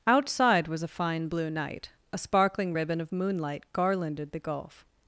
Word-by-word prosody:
Outside 245 - +6
was 160 0 -4
a 170 - -3
fine 165 0 -2
blue 165 -1 -2
night. 155 -2 -6 0.2
A 205 - -5
sparkling 195 -1 +2
ribbon 165 0 -1
of 160 - -8
moonlight 180 -6 -2
garlanded 170 -6 -1
the 160 - -7
gulf. 155 -2 -8
170 Hz, 165 wpm, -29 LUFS, 160-190 Hz, 0.2 s, Outside